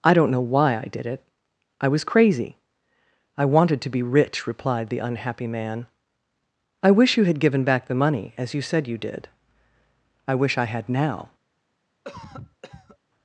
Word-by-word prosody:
I 165 +2 +7
don't 155 -6 +4
know 125 -1 0
why 130 +1 +2
I - - -9
did - - -10
it. - - -7 0.6
I 135 - 0
was 150 +3 +1
crazy. 220 - +3 0.8
I 140 - +1
wanted 150 -1 +4
to 140 - -6
be 125 -1 -3
rich," 135 +5 +1
replied 115 -1 -4
the 125 - -4
unhappy 120 +1 -6
man." 115 0 -7 1.0
I 190 - +7
wish 240 +6 +6
you 220 - +5
had 170 -5 +1
given 140 -3 +2
back 130 -1 +1
the 130 - -5
money, 140 -2 -1
as 125 +4 -7
you 145 - -3
said 160 0 -2
you 115 -1 -6
did."" - - -10 1.0
I 135 - 0
wish 130 0 0
I 120 - +1
had 115 +1 -7
now." 140 +3 -3
135 Hz, 170 wpm, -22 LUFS, 120-150 Hz, 1.0 s, I